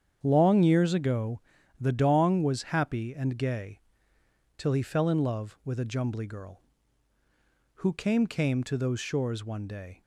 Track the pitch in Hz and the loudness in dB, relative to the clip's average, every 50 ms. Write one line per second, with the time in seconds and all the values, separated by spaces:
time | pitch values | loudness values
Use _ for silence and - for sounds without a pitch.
0 | _ _ _ _ - 139 139 147 165 185 208 208 180 160 160 170 175 170 175 180 | _ _ _ _ 0 2 4 6 6 6 6 6 6 6 6 6 4 2 0 0
1 | 139 131 127 117 110 110 120 - _ _ _ _ _ _ _ _ 127 131 123 117 | 0 0 0 0 -2 -4 -6 -10 _ _ _ _ _ _ _ _ -2 -2 2 4
2 | 139 139 147 151 165 175 190 185 156 143 135 123 - - - 160 147 - 131 117 | 4 4 6 4 4 4 2 2 2 0 0 -2 -4 -4 -2 -2 -2 -2 -4 -6
3 | 113 117 135 - 131 131 127 117 135 131 123 110 98 101 101 _ _ _ _ _ | -6 -8 -6 -4 -2 -2 -2 -2 -2 -4 -4 -4 -8 -10 -14 _ _ _ _ _
4 | _ _ _ _ _ _ _ _ _ _ _ - - 151 135 139 123 - - 156 | _ _ _ _ _ _ _ _ _ _ _ -4 -2 0 0 0 -2 -2 -2 0
5 | 156 165 165 156 143 127 113 107 107 104 - _ _ 139 127 117 127 113 110 131 | 0 2 2 2 0 0 -2 -4 -8 -10 -14 _ _ -6 -4 -4 -4 -4 -4 -2
6 | 127 120 110 110 110 101 110 101 95 95 95 _ _ _ _ _ _ _ _ _ | -2 -2 -4 -4 -8 -8 -10 -14 -14 -16 -18 _ _ _ _ _ _ _ _ _
7 | _ _ _ _ _ _ _ _ _ _ _ _ _ _ _ - - 190 180 - | _ _ _ _ _ _ _ _ _ _ _ _ _ _ _ -4 -4 -4 -4 -2
8 | - 208 220 233 233 190 - - 156 139 127 127 127 - 143 127 131 127 123 117 | -2 0 2 2 0 0 0 -2 0 0 0 0 -2 -4 -4 -2 -2 -2 -2 -4
9 | - - - 143 131 120 117 107 104 110 110 104 104 98 104 101 95 90 90 _ | -6 -4 -4 -2 -2 -2 -4 -6 -8 -8 -8 -8 -8 -10 -10 -12 -12 -14 -18 _
10 | _ | _